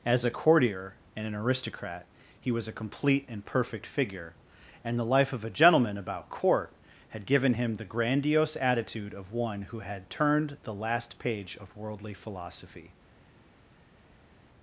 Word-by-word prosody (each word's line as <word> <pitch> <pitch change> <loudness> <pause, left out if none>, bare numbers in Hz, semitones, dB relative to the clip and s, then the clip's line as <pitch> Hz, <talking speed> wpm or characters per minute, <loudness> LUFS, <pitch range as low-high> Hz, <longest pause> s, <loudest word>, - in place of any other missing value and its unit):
As 120 +1 +3
a 120 - +3
courtier 115 -12 +4 0.2
and 110 0 -5
an 105 - -5
aristocrat 105 -7 -3 0.3
he - - -4
was 115 -2 -1
a 110 - -7
complete 140 +6 0
and 105 -3 -9
perfect 125 -1 -2
figure, 95 - -4 0.5
and 115 +1 -2
the 120 - 0
life 135 +3 +4
of 120 -5 -5
a 115 - -5
gentleman 135 - +7
about 100 -2 -7
court - - +1 0.3
had 110 -2 -11
given 135 -2 +5
him 120 -1 0
the 110 - -8
grandiose 140 +9 +2
attitude 115 -5 0
of 100 +2 -13
one 115 -4 -3
who 115 +3 -10
had 100 -2 -9
turned 150 -1 +2
the 110 - -7
last 115 +3 -3
page 105 -6 -4
of 100 -1 -17
worldly 105 0 -9
philosophy. 95 -4 -11
115 Hz, 155 wpm, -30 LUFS, 100-130 Hz, 0.5 s, gentleman